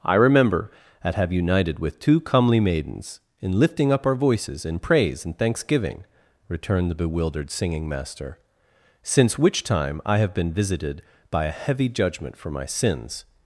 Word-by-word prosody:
"I 90 - +2
remember 125 -7 +5 0.3
at - - -2
have 90 0 0
united 90 -3 +1
with - - -5
two 155 +2 +4
comely 120 -6 +4
maidens, 85 -8 -3 0.2
in 95 +2 -2
lifting 160 -2 +3
up 135 0 +1
our 135 0 +3
voices 120 - -1
in 80 +1 -5
praise - - +2
and 80 - -8
thanksgiving," 115 +6 -2 0.4
returned 90 +1 -2
the - - -6
bewildered 80 -3 -3
singing 80 -5 -4
master; 70 -3 -9 0.6
"since 125 -7 +4
which - - +3
time 75 +2 -2
I 105 0 +2
have 105 -4 +1
been 85 -2 -2
visited 90 -7 -3 0.3
by 80 - -1
a 75 - -3
heavy 135 - -2
judgment 90 -7 -3
for - - -11
my 70 -2 -7
sins. - - -3
90 Hz, 165 wpm, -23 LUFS, 80-120 Hz, 0.6 s, remember